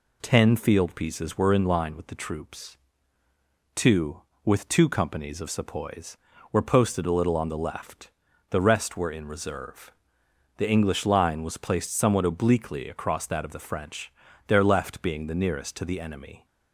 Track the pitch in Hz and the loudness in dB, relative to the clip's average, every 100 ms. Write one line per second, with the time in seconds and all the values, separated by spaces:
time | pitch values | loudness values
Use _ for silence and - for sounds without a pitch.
0 | _ _ - 120 113 117 - 98 87 - | _ _ 2 6 6 6 4 4 2 -4
1 | 80 - 80 - 95 98 92 85 80 78 | -8 -6 -8 0 2 4 2 0 -2 -8
2 | - - - 78 - - - - _ _ | -14 -14 -10 -10 -10 -18 -18 -20 _ _
3 | _ _ _ _ _ _ _ - 131 95 | _ _ _ _ _ _ _ 2 4 4
4 | 76 - _ _ - 101 - - 165 - | 0 -8 _ _ 0 0 2 2 4 2
5 | 80 85 73 73 78 - 80 78 76 - | -2 -4 -8 -10 -8 -8 -8 -10 -10 -12
6 | - - _ - - 110 110 135 117 - | -16 -20 _ -20 0 0 4 4 4 0
7 | 90 87 87 82 80 78 80 - - - | 0 2 2 0 -2 -4 -4 -6 -14 -20
8 | - _ _ _ _ 95 95 - - - | -20 _ _ _ _ 2 4 4 0 -6
9 | 85 78 73 76 - 69 64 - - _ | -6 -6 -12 -10 -10 -10 -12 -18 -20 _
10 | _ _ _ _ _ - 104 107 101 90 | _ _ _ _ _ -6 2 2 2 0
11 | 104 101 85 78 80 - - 90 - - | 2 2 2 -2 -8 -10 -4 -4 -2 0
12 | 110 101 90 82 113 123 - 73 65 - | 2 4 0 0 2 2 0 -10 -10 -8
13 | - 80 - 80 78 76 - 80 76 - | -4 -4 -4 -6 -6 -12 -8 -8 -8 -16
14 | - _ _ - - 104 101 95 - - | -16 _ _ -20 2 4 6 4 0 -6
15 | 92 76 78 82 95 73 - - 87 90 | -6 -6 -6 -2 -2 -2 -8 -10 -8 -8
16 | 82 71 71 80 _ _ _ | -8 -14 -16 -20 _ _ _